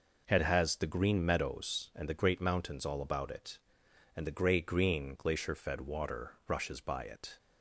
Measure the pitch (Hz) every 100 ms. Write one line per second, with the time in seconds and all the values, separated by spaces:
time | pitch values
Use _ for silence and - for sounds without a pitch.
0 | _ _ - 95 80 87 85 - 80 87
1 | 98 104 85 85 69 - - - - -
2 | 78 - 95 90 92 90 82 71 73 71
3 | 71 71 69 64 - - _ _ _ -
4 | _ - 78 78 90 90 82 85 95 80
5 | 69 67 82 80 - 73 - 67 67 76
6 | 73 62 - - - 78 - - - 65
7 | 53 - - - _ _